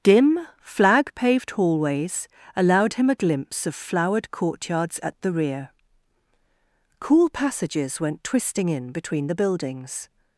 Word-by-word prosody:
Dim, 290 - +6
flag 225 +8 +4
paved 250 +1 +1
hallways 160 - -1 0.3
allowed 190 +4 +4
him 255 +1 +3
a 275 - +3
glimpse 165 - -2
of 160 - -4
flowered 185 +8 -2
courtyards 170 -1 -3
at - - -7
the 190 -1 -1
rear; 140 -4 -3 1.3
cool 330 +4 +5
passages 175 - -3
went 155 -1 -4
twisting 205 -8 -1
in 125 -5 -5
between 155 -2 -4
the 175 - -3
buildings. 140 -10 -4
180 Hz, 125 wpm, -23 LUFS, 155-230 Hz, 1.3 s, Dim